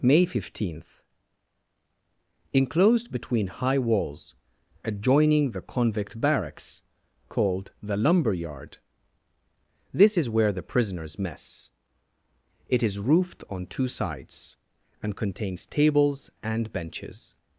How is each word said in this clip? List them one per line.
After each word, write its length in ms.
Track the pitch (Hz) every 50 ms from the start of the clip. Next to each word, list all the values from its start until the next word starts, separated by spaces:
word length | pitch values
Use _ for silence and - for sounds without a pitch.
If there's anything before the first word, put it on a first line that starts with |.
| -
May 220 | 123 139 170 180
fifteenth. 760 | - - 104 - - _ - 107 90 80 82 - _ _ _ _ _ _ _ _ _ _ _ _ _ _ _ _ _ _ _ _ _ _ _ _ _ _ _ _ _ _ _ _ _ -
enclosed 580 | 135 135 131 - 165 190 214 240 233 - -
between 340 | 131 120 - - 123 113 104
high 320 | 92 - - 127 127 135
walls 560 | 139 123 117 113 101 87 73 73 73 - - - _ _ _ _ _ _ _ _ _ -
adjoining 680 | 113 104 101 107 123 135 147 151 151 151 151 147 127
the 100 | 104 92
convict 580 | - - - 127 120 117 104 107 101 - - 110
barracks, 600 | 139 147 151 117 85 73 - - - - - - _ _ _ _ _ _ _ _ _ _
called 440 | - 123 107 98 92 95 95 - _ _ -
the 120 | 101 101
Lumber 380 | 101 110 151 180 180 143 117 95
Yard. 460 | 85 82 80 73 69 71 - - _ _ _ _ _ _ _ _ _ _ _ _ _ _ _ _ _ _ _ _ _ _ _ -
This 240 | 139 196 214 -
is 140 | 180 143 120
where 240 | 107 113 110 107 95
the 100 | 92 -
prisoners 560 | - - 127 117 101 92 85 80 78 - -
mess. 520 | 95 87 73 - - - - - - - _ _ _ _ _ _ _ _ _ _ _ _ _ _ _ _ _ _ _ -
It 140 | 127 120
is 160 | 117 107 98 101
roofed 440 | 101 123 151 180 180 180 - _ - -
on 180 | 101 92 92
two 200 | - - - 131
sides, 680 | 127 - - 107 87 76 69 - - - - - - - _ _ _ _ _ _ _ _ _
and 140 | - 107 101
contains 500 | - 117 101 92 - 110 95 92 87 -
tables 640 | _ - 147 147 151 147 147 143 143 139 139 - - _ _ -
and 300 | 110 110 113 113 110 -
benches. 640 | 95 82 82 - - - - - - - - - _ _ _ _